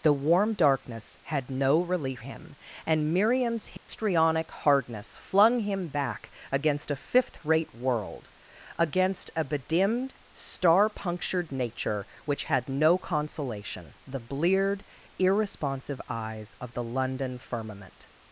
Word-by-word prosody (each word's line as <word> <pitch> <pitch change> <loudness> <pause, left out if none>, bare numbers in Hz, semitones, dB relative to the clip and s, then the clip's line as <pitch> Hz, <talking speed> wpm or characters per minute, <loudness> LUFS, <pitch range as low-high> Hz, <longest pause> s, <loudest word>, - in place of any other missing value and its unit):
The 150 - +6
warm 175 +10 +2
darkness 135 - +1
had 140 -3 -4
no 135 +3 +3
relief 170 -8 -2
him, - - -12 0.3
and 155 0 +1
Miriam's 230 +3 +2
histrionic 165 -6 +1
hardness 125 -7 +1
flung 220 +5 +4
him 195 -5 -3
back 145 0 -4 0.2
against 145 +2 +1
a 145 - 0
fifth 245 - 0
rate 160 0 +2
world, 120 -4 -3 0.5
against 185 +3 +2
a 160 - +1
bedimmed, 190 - 0 0.2
star 185 +5 +4
punctured 180 -3 -2
nature 120 -5 -3 0.2
which 145 -1 -1
had 130 -1 0
no 155 +6 +4
consolation 135 - -2
the 135 0 -6
bleared, 190 +11 0 0.4
irresponsive 150 -9 0
eyes 110 -1 -6
of 125 -1 -9
the 120 - -3
London 130 +1 -3
firmament. 110 -6 -8
150 Hz, 120 wpm, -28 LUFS, 130-185 Hz, 0.5 s, The